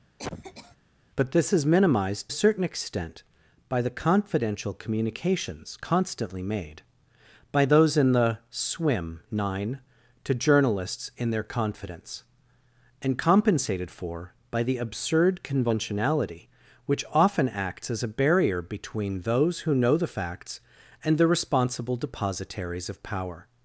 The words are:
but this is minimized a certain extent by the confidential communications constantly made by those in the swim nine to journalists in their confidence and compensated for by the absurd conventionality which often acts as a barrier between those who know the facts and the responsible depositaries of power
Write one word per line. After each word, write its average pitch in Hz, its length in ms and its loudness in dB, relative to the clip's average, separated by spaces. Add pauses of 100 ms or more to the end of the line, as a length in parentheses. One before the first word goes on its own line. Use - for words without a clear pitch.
(1160)
but 131 160 0
this 170 220 2
is 156 120 2
minimized 139 640 2
a - 40 -20
certain 208 340 2
extent - 600 -8 (440)
by 123 140 0
the 123 80 -2
confidential 123 840 0
communications 110 1040 -4
constantly 110 640 -2
made 92 380 -6 (720)
by 143 140 4
those 151 300 6
in 131 160 6
the 117 280 4 (120)
swim 87 720 -4 (100)
nine 104 480 -2 (460)
to 135 100 0
journalists 123 840 2
in 120 140 -2
their 110 120 -2
confidence 101 800 -6 (760)
and 131 160 0
compensated 160 720 2
for 85 440 -8 (180)
by 113 120 0
the 120 160 0
absurd 160 640 0
conventionality 113 1040 -2 (380)
which 143 260 -2
often 160 340 4
acts 98 420 -6
as 117 140 -4
a 120 40 -2
barrier 135 540 2
between 98 600 -6
those 127 400 0
who 156 120 0
know 127 220 4
the 170 120 -2
facts - 520 -8 (460)
and 156 120 4
the 165 100 6
responsible 127 680 0
depositaries 92 960 -6
of 98 120 -12
power 92 460 -6 (180)